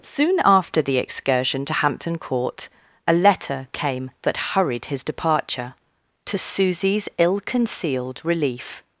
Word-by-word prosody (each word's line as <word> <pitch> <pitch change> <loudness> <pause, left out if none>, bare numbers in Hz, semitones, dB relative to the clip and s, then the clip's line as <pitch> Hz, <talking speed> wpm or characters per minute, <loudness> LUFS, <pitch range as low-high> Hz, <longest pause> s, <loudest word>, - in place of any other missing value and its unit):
Soon 335 +6 +1
after 190 -5 +5
the 135 -3 -1
excursion 130 +1 0
to 155 - -3
Hampton 160 +3 0
Court 125 -5 -4 0.4
a 165 - +5
letter 170 -7 +2
came 130 -3 -4
that - - -2
hurried 155 -11 0
his 140 -3 -4
departure, 150 -6 -2 0.5
to - - -2
Susie's 195 +2 +2
ill 175 +4 +3
concealed 160 - -1
relief. 150 -7 -3
155 Hz, 125 wpm, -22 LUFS, 130-190 Hz, 0.5 s, after